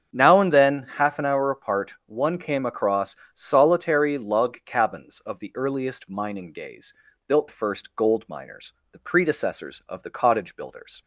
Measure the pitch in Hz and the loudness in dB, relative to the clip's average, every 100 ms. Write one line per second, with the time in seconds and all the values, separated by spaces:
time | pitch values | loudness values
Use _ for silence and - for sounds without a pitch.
0 | _ 123 139 190 190 143 139 143 127 - | _ 4 8 8 6 6 4 2 -8 0
1 | 147 - 143 139 139 135 - 101 98 - | 0 0 -2 0 -2 -4 -2 -2 -2 -12
2 | _ 110 147 175 - 139 127 - 104 98 | _ -4 -2 -2 -4 -4 -4 -2 0 0
3 | 98 - - - - 139 151 175 170 147 | -4 -10 -20 -10 2 4 6 4 2 0
4 | 147 143 104 104 123 - - 127 110 78 | 0 -2 -2 0 0 -4 -6 0 0 -2
5 | 64 - - 98 101 123 135 139 131 127 | -16 -14 -12 -12 -10 -6 -6 -4 -6 -8
6 | - 95 104 101 87 78 71 55 - _ | -10 -8 -6 -8 -12 -14 -14 -14 -18 _
7 | _ _ _ 147 147 - 107 98 - - | _ _ _ 0 0 -6 -6 -6 -10 -2
8 | 110 110 - 73 65 50 - _ _ - | 0 0 -4 -14 -14 -18 -20 _ _ -20
9 | - 175 160 - 101 - 73 - - 92 | -2 0 0 -2 -4 -4 -10 -14 -14 -14
10 | - - 123 110 87 - 67 - - - | -14 0 2 2 -2 -14 -14 -14 -18 -18